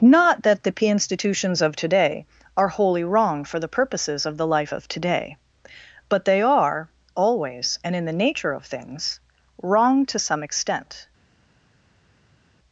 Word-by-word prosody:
Not 325 +6 +8
that 210 -2 +3
the 195 - 0
p 215 +4 0
institutions 195 -3 0
of 155 -1 +1
today 180 +4 +1 0.3
are 195 +1 +4
wholly 185 -5 +1
wrong 185 -5 +1
for 165 +4 -6
the 165 - -6
purposes 165 - -2
of 155 -1 -5
the 160 +1 -2
life 150 -2 0
of - - -8
today, 175 +1 -3 0.7
but 200 -2 +1
they 195 0 +3
are, 160 - +2 0.3
always 180 - 0
and 175 +1 -3
in 175 -1 -4
the 160 - -5
nature 220 - 0
of - - -11
things, - - -7 0.4
wrong 240 +9 +4
to 220 - -4
some 155 -5 -1
extent. 150 - -4
190 Hz, 150 wpm, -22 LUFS, 160-215 Hz, 0.7 s, Not